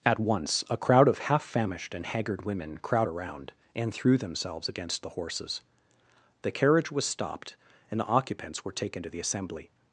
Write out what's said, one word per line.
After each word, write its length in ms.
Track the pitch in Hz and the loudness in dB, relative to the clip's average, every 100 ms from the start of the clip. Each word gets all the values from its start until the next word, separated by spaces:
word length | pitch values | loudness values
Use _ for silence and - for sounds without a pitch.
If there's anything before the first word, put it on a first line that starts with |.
At 160 | 123 110 | 4 4
once 440 | 113 104 76 - - | 2 0 0 -4 -2
a 80 | 117 | -2
crowd 300 | - 127 139 | 6 8 8
of 120 | - | 4
half 240 | - 147 | 0 0
famished 500 | - 120 107 85 - | 0 -2 -2 -4 -8
and 120 | 87 | -8
haggard 380 | 85 113 110 95 | -4 -4 -2 -4
women 360 | 98 98 78 78 | -4 -4 -6 -10
crowd 280 | - 117 | 0 0
around, 480 | 113 85 90 71 69 _ _ | 2 -2 -8 -10 -14 _ _
and 180 | - 117 | -4 -4
threw 240 | - 127 127 | 2 4 4
themselves 520 | 104 78 95 82 - | 2 -6 -6 -6 -8
against 340 | - 85 - | -8 -6 -6
the 80 | - | -6
horses. 500 | - 82 - - - _ _ _ _ _ _ _ _ | -8 -6 -8 -8 -12 _ _ _ _ _ _ _ _
The 100 | 104 | -6
carriage 380 | - 139 165 - | 4 6 6 4
was 140 | 143 | -4
stopped, 520 | - - 85 78 - - _ _ _ | -4 -4 -6 -6 -12 -20 _ _ _
and 80 | 110 | -4
the 60 | |
occupants 600 | - 123 131 104 - - | 2 2 2 -8 -8 -10
were 80 | 98 | -8
taken 300 | - 104 92 | -6 -6 -6
to 60 | 82 | -8
the 100 | 85 | -6
Assembly. 520 | - 104 95 80 78 _ _ | -4 -4 -6 -8 -12 _ _